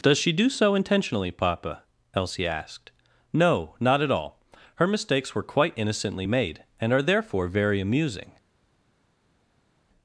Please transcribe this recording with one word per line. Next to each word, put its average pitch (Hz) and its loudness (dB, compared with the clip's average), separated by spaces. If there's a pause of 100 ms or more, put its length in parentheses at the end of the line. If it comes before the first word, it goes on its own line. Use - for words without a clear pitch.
"Does 143 4
she - 0
do 202 2
so 208 2
intentionally, 190 0
papa?" 85 -4 (300)
Elsie 92 -2
asked. - -6 (400)
"No, 156 2
not 131 2
at 143 0
all; 78 -4 (360)
her 170 2
mistakes 170 -2
were 101 -2
quite 151 0
innocently 104 -4
made, 98 -2 (160)
and 113 0
are 139 2
therefore 170 0
very 101 2
amusing." 113 -2 (1700)